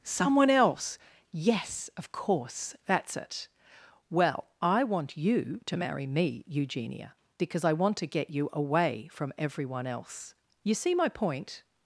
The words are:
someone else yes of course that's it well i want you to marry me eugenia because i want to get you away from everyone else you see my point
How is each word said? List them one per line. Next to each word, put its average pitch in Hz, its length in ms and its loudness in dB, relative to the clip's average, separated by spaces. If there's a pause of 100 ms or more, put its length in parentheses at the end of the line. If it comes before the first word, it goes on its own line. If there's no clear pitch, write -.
someone 277 460 4
else 254 480 4 (340)
yes 180 640 0
of - 160 -12
course - 640 -4 (100)
that's - 300 -2
it - 320 -10 (600)
well 165 380 2 (140)
i 185 220 4
want 185 320 -2
you 180 500 0
to - 120 -4
marry 151 280 -4
me 135 420 0
eugenia 131 680 -4 (220)
because 170 260 -2
i 160 100 4
want 190 240 2
to 165 100 -4
get 147 220 -2
you 147 220 -2
away 147 600 0
from 139 260 -6
everyone 131 500 -4
else - 480 -10 (280)
you 214 100 2
see 349 200 2
my 349 140 4
point 165 560 -4 (220)